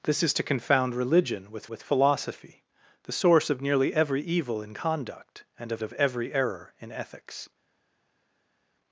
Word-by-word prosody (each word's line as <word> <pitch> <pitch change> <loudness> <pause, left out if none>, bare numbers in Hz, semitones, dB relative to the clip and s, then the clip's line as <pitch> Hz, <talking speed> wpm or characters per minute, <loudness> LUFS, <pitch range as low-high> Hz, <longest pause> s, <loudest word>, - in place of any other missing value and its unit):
This 150 +2 +1
is 165 - +3
to - - 0
confound 130 -1 +1
religion 125 - +1
with 110 -1 -11
with 115 -1 -11
philosophy, 140 0 0 0.4
the - - -9
source 170 -4 +5
of 135 -3 -1
nearly 140 -1 +1
every 145 -3 +1
evil 150 -11 -2
in 105 0 -13
conduct 160 0 -6
and 115 -1 -10
of 115 -1 -4
of 110 - -6
every 130 -4 -1
error 135 -2 -2
in - - -13
ethics. - - -11
135 Hz, 155 wpm, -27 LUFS, 120-150 Hz, 0.4 s, source